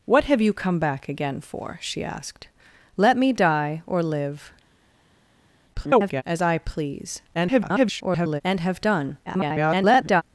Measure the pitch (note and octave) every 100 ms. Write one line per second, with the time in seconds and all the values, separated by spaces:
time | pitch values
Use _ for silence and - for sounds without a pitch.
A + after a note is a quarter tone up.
0 | - B3+ C#4+ C4+ G#3+ G3 F#3 F3 D#3 C3+
1 | - C#3+ C#3+ D3 - - - - - -
2 | - - - - - _ _ _ _ -
3 | G#3 B3 C4 A#3 F3+ D3+ D3 D#3+ - F#3
4 | E3 D3+ C#3+ D3 - _ _ _ _ _
5 | _ _ _ _ _ _ _ - - B3
6 | G3 C3+ D3+ E3 E3+ E3 - - D3 -
7 | - - _ E3 F3 C4 G3 A#3 A3+ -
8 | - E3+ E3+ D3 F#3 F#3+ F3 F3 G#3+ F#3+
9 | C#3 C#3+ - F#3 D3+ D3+ D#3 F3+ F#3+ B3+
10 | E3 F#3 -